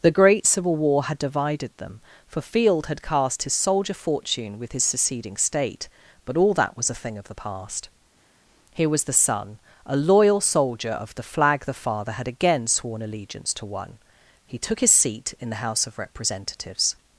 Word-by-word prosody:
The 170 - +6
great 195 +4 +6
civil 180 -4 +3
war 145 -2 +1
had 150 +2 -6
divided 145 +1 -4
them, - - -15 0.3
for - - -7
Field 215 -9 +1
had 150 - -7
cast 135 -4 -1
his 140 - -3
soldier 195 +1 +1
fortune 125 - -4
with 120 +1 -12
his 130 -2 0
seceding 120 -6 0
State, - - -1 0.4
but - - -6
all 195 +3 +4
that 160 - 0
was 120 0 0
a 120 - -8
thing 115 -2 -10
of 100 - -18
the - - -16
past. 95 -3 -9 0.8
Here 160 -2 0
was 150 -1 +1
the 140 - -8
son, 105 -3 +3 0.3
a 135 - -5
loyal 200 +7 +5
soldier 120 - +1
of 110 0 -9
the - - -11
flag 145 -3 +1
the 135 - -6
father 110 -1 -6
had 125 +3 -9
again 135 0 0
sworn 115 -1 0
allegiance 105 -2 -6
to - - -11
one - - -11 0.5
he 120 - -12
took 225 - -4
his 250 -3 +7
seat 115 -4 +5
in 120 - -9
the 110 - -7
House 110 0 -1
of - - -17
Representatives. 95 +1 -3
140 Hz, 190 wpm, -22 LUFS, 115-165 Hz, 0.8 s, his